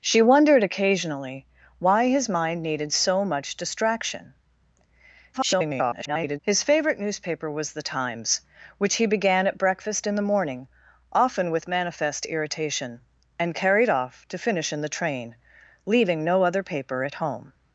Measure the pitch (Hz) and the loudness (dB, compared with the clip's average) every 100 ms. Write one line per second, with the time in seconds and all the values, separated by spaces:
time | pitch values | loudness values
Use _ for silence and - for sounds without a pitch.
0 | - 226 226 277 302 277 196 - 196 190 | 4 6 8 8 8 6 4 0 0 0
1 | 165 139 131 135 _ _ - _ 175 208 | -2 -6 -8 -12 _ _ -20 _ 2 4
2 | 254 277 240 175 165 170 160 151 151 - | 2 0 0 -2 -2 -4 -4 -4 -2 -2
3 | - 190 202 143 - - 175 - 220 226 | 0 0 0 -4 -6 -10 -10 -2 -2 -2
4 | - - 131 _ _ _ _ _ _ _ | -6 -8 -16 _ _ _ _ _ _ _
5 | - - _ - 269 190 156 147 127 120 | -20 -20 _ -4 0 0 0 0 -2 -2
6 | - 151 156 143 - 202 - 311 302 226 | -4 -4 -4 -4 -2 -2 2 2 2 -2
7 | 208 202 175 156 156 151 151 156 - 139 | -6 -6 -8 -6 -6 -6 -6 -8 -8 -6
8 | 127 113 127 - _ - - _ 202 - | -6 -6 -4 -4 _ -20 -20 _ -2 0
9 | 226 208 196 185 190 - 190 185 214 208 | 0 2 4 4 2 2 0 0 -4 -4
10 | 214 208 202 202 160 127 135 _ _ _ | -2 -2 0 0 0 -6 -12 _ _ _
11 | _ 185 160 - 180 165 175 180 175 - | _ 2 2 2 -2 -2 -2 -2 -2 -2
12 | 151 143 - 165 151 - 156 - 127 120 | -4 -2 -6 -4 -4 -4 -4 -4 -6 -12
13 | _ _ _ - 175 165 190 202 233 139 | _ _ _ -4 -4 0 2 4 4 2
14 | 127 - _ 180 233 180 151 151 147 - | 0 -8 _ -6 -2 -2 -2 -4 -6 -4
15 | - 131 117 113 _ - - _ - 240 | -4 -4 -10 -16 _ -20 -20 _ 2 4
16 | 196 160 156 185 180 190 185 147 131 127 | 4 2 2 4 2 0 -4 -8 -4 -4
17 | 139 - 160 117 139 _ _ | -4 -4 -6 -6 -12 _ _